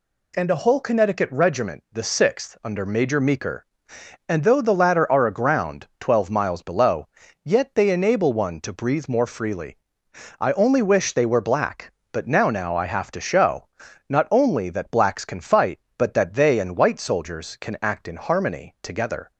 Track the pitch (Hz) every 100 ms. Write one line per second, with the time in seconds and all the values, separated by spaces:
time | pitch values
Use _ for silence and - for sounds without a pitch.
0 | _ _ _ - 175 165 240 277 - 226
1 | 214 185 185 131 180 127 104 73 _ 113
2 | 104 - - - - - 117 104 98 110
3 | 127 147 135 139 95 62 _ _ _ -
4 | - - - 165 160 285 226 185 180 170
5 | 156 135 117 95 127 151 80 73 - _
6 | - 113 95 104 98 87 - 87 120 80
7 | - _ - _ 143 214 269 - 208 180
8 | 196 233 165 110 95 82 - 92 117 156
9 | 135 120 120 - 110 92 73 - _ _
10 | _ - - - 123 143 233 269 196 196
11 | - - 120 120 110 139 131 - - _
12 | _ 120 110 165 208 104 90 87 87 104
13 | - 87 - 180 127 67 _ _ - -
14 | _ 139 - 226 277 139 90 92 87 113
15 | 101 - - 90 - 214 113 - _ -
16 | 120 117 90 104 151 117 90 90 185 180
17 | - 95 82 80 - - - 104 107 98
18 | - 85 - 175 165 76 76 _ - 92
19 | 113 90 -